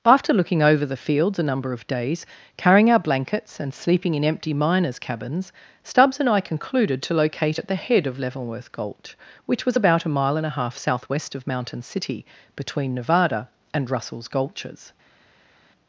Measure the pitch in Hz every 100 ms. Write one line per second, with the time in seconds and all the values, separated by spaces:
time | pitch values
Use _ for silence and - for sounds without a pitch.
0 | 233 269 - 233 165 170 151 151 139 135
1 | - 147 180 190 151 135 127 123 - 127
2 | 120 170 - - - - 180 196 226 233
3 | 156 135 135 - - - 139 - - 185
4 | 180 151 151 156 160 143 151 185 160 123
5 | - 117 117 160 190 - - _ - -
6 | 269 - 262 202 - 156 - 262 196 131
7 | - 165 156 - 156 156 - 190 - 233
8 | 139 127 127 131 120 113 - - 107 -
9 | - - - - - 254 - 233 190 165
10 | 165 143 135 156 156 139 120 - - 127
11 | - 143 - 131 127 127 120 123 - -
12 | - 110 - - _ - 135 - 135 127
13 | 120 175 170 113 120 _ _ 156 123 127
14 | - 123 117 135 139 - - - - _
15 | _ _ _ _ _ _ _ _